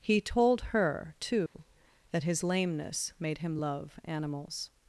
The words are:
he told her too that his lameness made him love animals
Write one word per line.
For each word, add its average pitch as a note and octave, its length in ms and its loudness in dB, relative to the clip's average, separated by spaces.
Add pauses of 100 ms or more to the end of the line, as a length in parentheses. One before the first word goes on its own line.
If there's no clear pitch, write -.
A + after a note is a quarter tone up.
he G#3+ 160 6
told A#3+ 420 4 (120)
her E3 460 2
too - 440 -2 (460)
that E3 140 -2
his E3+ 200 0
lameness F3+ 760 -2
made D#3 180 -2
him D#3 240 -2
love C#3+ 460 -6
animals D3+ 640 -6 (180)